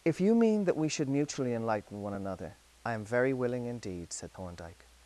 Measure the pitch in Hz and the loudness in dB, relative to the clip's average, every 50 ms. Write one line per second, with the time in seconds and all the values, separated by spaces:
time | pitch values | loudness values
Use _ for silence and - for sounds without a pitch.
0 | _ 170 151 - 180 208 226 233 233 220 214 214 196 175 - 151 156 151 - - | _ 0 2 4 4 6 6 6 6 6 4 4 2 2 2 2 0 0 0 0
1 | 151 131 139 143 147 147 - - 131 123 120 117 113 113 110 104 98 - 101 104 | 0 2 2 2 0 0 0 -2 0 0 0 0 0 0 0 0 -2 -6 -8 -6
2 | 101 101 101 98 98 98 95 87 92 78 - - - - - - _ 117 117 110 | -6 -4 -4 -4 -4 -6 -6 -6 -8 -12 -12 -16 -20 -20 -20 -8 _ -4 -4 -4
3 | 104 98 120 123 127 135 135 127 127 120 123 123 120 120 120 117 - 104 92 87 | -4 0 2 2 4 4 2 0 0 -2 -2 -2 -4 -6 -6 -6 -6 -8 -6 -8
4 | 85 - - - - 82 - - 92 87 85 82 85 82 87 - - - - - | -8 -10 -10 -10 -12 -12 -10 -10 -10 -10 -10 -10 -12 -14 -14 -18 -20 -20 -20 -20
5 | - | -20